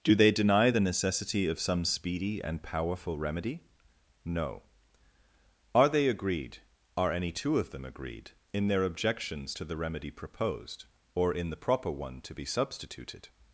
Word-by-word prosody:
Do 105 - +8
they 110 0 +9
deny 105 +2 +6
the 115 -3 +4
necessity 95 +2 +1
of 80 - -1
some 90 -1 +1
speedy 90 +4 -1
and 80 0 -5
powerful 85 0 -3
remedy? 85 - -4 0.6
No. 80 -4 -4 1.1
Are 145 - +9
they 145 -2 +4
agreed, 95 - -2 0.4
are - - +2
any 90 -1 -2
two 85 - +1
of - - -4
them 65 0 -10
agreed, 65 0 -11 0.2
in 100 0 +1
their 100 -2 +3
objections 90 -6 -2
to - - -7
the 80 - -6
remedy 80 -3 -5
proposed, - - -6 0.3
or 90 0 +3
in 85 -2 -4
the 80 - -7
proper 130 -5 0
one 65 -3 -9
to - - -12
be - - -9
substituted? - - -5
90 Hz, 160 wpm, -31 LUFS, 80-105 Hz, 1.1 s, they